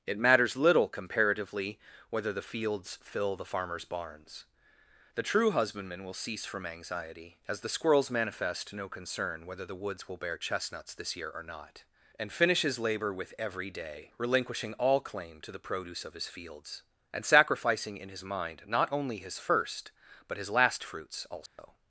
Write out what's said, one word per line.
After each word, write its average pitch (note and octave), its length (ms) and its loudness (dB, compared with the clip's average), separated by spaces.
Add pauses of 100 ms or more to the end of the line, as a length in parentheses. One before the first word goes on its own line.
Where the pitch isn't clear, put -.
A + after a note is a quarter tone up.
It G2+ 100 -2
matters B2 400 6
little C#3+ 300 8
comparatively G2+ 920 0 (300)
whether G#2+ 240 0
the F#2+ 80 -2
fields G#2+ 600 -4
fill G2+ 340 0
the F2 100 -8
farmer's F2 400 -2
barns. D#2+ 600 -8 (720)
The A#2 80 -2
true A3 280 4
husbandman G2+ 520 -2
will F#2+ 120 -8
cease - 300 -6
from F#2+ 200 -6
anxiety, E2+ 800 -8
as G#2 140 -4
the A2+ 80 -6
squirrels C#3+ 400 6
manifest G#2+ 640 -2
no G2+ 160 -6
concern F2+ 560 -6
whether F#2 200 -8
the F#2+ 100 -8
woods F#2+ 320 -6
will F#2 100 -8
bear E2+ 200 -4
chestnuts - 580 -6
this - 200 -6
year D#2+ 140 -8
or E2 140 -10
not, D#2 400 -12 (340)
and G#2 140 -6
finish E3+ 320 4
his B2+ 160 0
labor G#2+ 340 0
with F#2 240 -6
every F#2+ 320 -6
day, D#2+ 480 -10
relinquishing A#2+ 580 0
all C3 260 4
claim E2 400 -10
to - 100 -10
the F#2+ 80 -10
produce F#2 460 -4
of - 80 -10
his E2 140 -8
fields, D#2+ 560 -12 (300)
and G#2+ 120 -4
sacrificing A#2+ 720 6
in G2 120 -10
his F#2+ 140 -12
mind F2 420 -4
not B2 260 2
only C#3 260 0
his F2+ 200 -10
first - 540 -2 (360)
but F#2+ 100 -4
his G2 120 -6
last A#2+ 340 4
fruits - 440 -10
also. - 460 -14 (160)